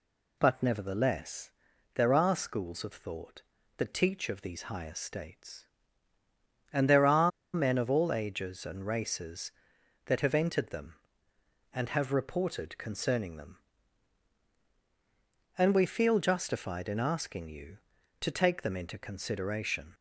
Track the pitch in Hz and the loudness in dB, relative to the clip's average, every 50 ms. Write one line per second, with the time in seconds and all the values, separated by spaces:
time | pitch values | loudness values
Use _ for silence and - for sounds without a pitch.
0 | _ _ _ _ _ _ _ _ - 135 - - - 127 113 104 95 98 95 104 | _ _ _ _ _ _ _ _ 4 4 4 4 0 0 0 0 -2 -4 0 2
1 | 123 131 95 78 80 - - - - - _ _ _ _ _ _ _ _ _ - | 2 2 2 0 -6 -10 -12 -14 -14 -16 _ _ _ _ _ _ _ _ _ 2
2 | 120 117 131 151 175 190 185 - - - - 110 92 85 85 - - 101 - - | 4 6 6 4 4 4 0 -2 -4 -4 -4 -4 -4 -4 -6 -8 -8 -10 -10 -10
3 | - 95 82 82 82 - _ - _ _ _ _ _ _ _ - 127 - - - | -10 -8 -8 -8 -10 -14 _ -20 _ _ _ _ _ _ _ -4 -4 -4 2 2
4 | 185 190 190 - - - - 95 - 92 87 - - - 113 90 82 78 80 - | 2 2 2 -4 -6 -6 -6 -6 -6 -10 -8 -8 -8 -8 -6 -6 -6 -8 -10 -10
5 | - - - 101 82 80 - _ - - - - - _ _ _ _ _ _ _ | -12 -8 -8 -8 -10 -10 -14 _ -18 -18 -18 -18 -20 _ _ _ _ _ _ _
6 | _ _ _ _ _ _ _ _ _ _ _ _ _ _ - 139 135 135 143 139 | _ _ _ _ _ _ _ _ _ _ _ _ _ _ 2 2 6 8 8 8
7 | 139 139 147 156 165 175 - _ _ _ - 170 147 131 127 127 120 117 135 151 | 8 8 8 6 6 4 2 _ _ _ -2 0 2 2 2 2 2 2 4 2
8 | 170 165 135 113 107 104 95 - 95 92 92 - - 80 82 98 95 101 113 117 | 4 2 0 -2 -2 -4 -4 -6 -6 -6 -8 -8 -10 -8 -8 -6 -4 -2 -2 -2
9 | 107 - - - 87 80 85 85 - - _ _ _ _ _ _ _ _ _ _ | -2 -4 -6 -6 -6 -10 -10 -10 -12 -12 _ _ _ _ _ _ _ _ _ _
10 | _ - 131 - - 135 147 151 160 170 - 156 117 - - 78 71 73 - _ | _ -2 0 2 2 2 2 2 2 2 0 -2 -4 -2 -8 -10 -10 -12 -18 _
11 | _ _ _ _ _ _ _ _ _ _ _ _ _ _ - 127 123 120 - 151 | _ _ _ _ _ _ _ _ _ _ _ _ _ _ -6 -6 -4 -2 0 -2
12 | 143 127 139 135 135 - - 180 185 175 - - 82 78 - - - 113 104 - | 0 2 0 0 0 0 -2 -2 -2 -2 -2 -6 -8 -8 -10 -10 -8 -8 -6 -2
13 | - - 127 117 101 87 80 78 73 82 90 _ _ _ _ _ _ _ _ _ | 0 0 0 0 -2 -4 -8 -12 -14 -16 -18 _ _ _ _ _ _ _ _ _
14 | _ _ _ _ _ _ _ _ _ _ _ _ _ _ _ _ _ _ _ _ | _ _ _ _ _ _ _ _ _ _ _ _ _ _ _ _ _ _ _ _
15 | _ _ _ _ _ _ _ _ _ _ _ - 180 196 196 196 185 - - - | _ _ _ _ _ _ _ _ _ _ _ 2 4 6 6 4 4 2 2 2
16 | 226 226 233 202 - 185 185 175 - - - - - - 90 90 90 104 104 110 | 2 4 4 4 2 2 0 0 0 -4 -4 -4 -2 -6 -6 -4 -4 -2 -2 0
17 | 120 143 165 156 - - - 92 82 78 78 71 71 78 95 - _ _ _ _ | 0 0 0 -2 -4 -8 -8 -10 -8 -8 -10 -12 -12 -14 -16 -20 _ _ _ _
18 | _ _ _ _ - 160 143 - 185 180 175 - - 110 92 92 87 87 - 98 | _ _ _ _ -6 -6 0 2 2 2 2 0 -6 -4 -4 -4 -6 -8 -10 -12
19 | - - 101 - - - 110 95 92 98 107 110 104 - - - 71 80 - _ | -10 -10 -10 -8 -4 -4 -4 -2 -2 -2 -2 -4 -2 -4 -4 -6 -8 -14 -20 _